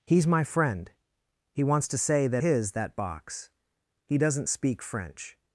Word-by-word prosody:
He's 170 -1 +4
my 165 -1 +4
friend. 135 - -1 0.6
He 140 - 0
wants 145 0 +2
to 135 - -3
say 145 -1 +3
that 125 +2 -1
his, 120 - +1
that 110 -1 -5
box. 90 -6 -8 0.6
He 145 - +1
doesn't 145 -2 +1
speak 130 -7 -1
French." - - -9
140 Hz, 160 wpm, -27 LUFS, 110-155 Hz, 0.6 s, He's